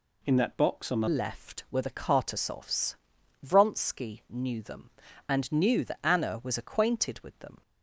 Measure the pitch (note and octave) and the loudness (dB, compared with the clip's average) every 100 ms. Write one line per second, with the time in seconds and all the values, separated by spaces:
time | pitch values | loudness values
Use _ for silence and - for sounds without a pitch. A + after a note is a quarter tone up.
0 | _ _ - B2+ A#2 - D#3 - - A#2 | _ _ 2 2 2 2 0 0 -4 -2
1 | A2 D3 G#2 - - - - C3 - - | 0 0 -2 -8 -14 -14 -4 -4 -4 -6
2 | - C#3+ - - - - - - - - | 2 2 2 -4 -4 -6 -4 -2 -2 -6
3 | _ _ _ _ C3 F#3+ G#3+ - - - | _ _ _ _ 4 6 6 4 -2 -2
4 | A#2 G#2+ _ B2 C3 A#2 G#2+ - - _ | -8 -10 _ -6 -4 -6 -8 -14 -16 _
5 | - - - C3+ C3 D3+ G3 A#3 A#2+ - | -20 -18 -2 -2 2 2 4 2 -2 -4
6 | D#3 F3 A#2+ A2 B2+ A#2+ - - A3+ A#3 | 0 0 0 -4 -4 -4 -2 0 2 0
7 | - A2+ - _ - - _ _ | -4 -6 -14 _ -18 -18 _ _